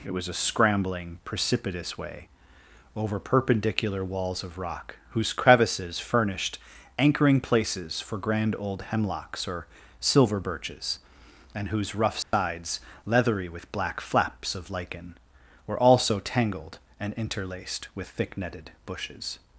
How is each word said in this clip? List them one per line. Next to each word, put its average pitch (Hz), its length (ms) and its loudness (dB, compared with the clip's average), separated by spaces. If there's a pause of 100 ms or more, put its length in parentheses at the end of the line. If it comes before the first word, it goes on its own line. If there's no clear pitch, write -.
It 101 80 -6
was 90 140 -4
a 90 60 -8
scrambling, 92 920 0
precipitous 95 720 -4
way, 78 320 -10 (680)
over 104 240 -2
perpendicular 107 840 2
walls 92 400 -4
of 87 140 -10
rock, 87 380 -8 (140)
whose 110 240 -2
crevices 110 680 6
furnished 101 580 0 (400)
anchoring 143 420 4
places 104 640 0
for - 160 -8
grand 110 400 0
old 101 320 -6
hemlocks 98 580 -4
or 87 200 -8 (320)
silver 110 400 4
birches, 85 600 -8 (540)
and 101 140 -6
whose 104 280 -2
rough 107 220 2
sides, 85 600 -2 (260)
leathery 110 440 2
with 85 220 -12
black 92 300 -4
flaps - 540 0
of 95 160 -10
lichen, 87 420 -10 (520)
were - 140 -4
also 123 380 6
tangled 95 600 -2 (200)
and 104 160 -4
interlaced 95 800 -8
with 92 140 -8
thick - 300 -4
netted 85 320 -10 (160)
bushes. - 540 -10 (180)